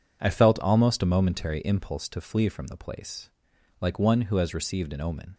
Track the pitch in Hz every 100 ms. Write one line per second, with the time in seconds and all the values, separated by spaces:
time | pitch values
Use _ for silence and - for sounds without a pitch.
0 | _ _ 101 - 113 110 87 110 120 -
1 | 90 92 92 85 82 78 92 98 - 73
2 | - 90 - 110 107 - - 92 - -
3 | - - - _ _ _ _ _ 90 85
4 | 107 117 101 101 85 82 - 95 78 71
5 | 82 78 -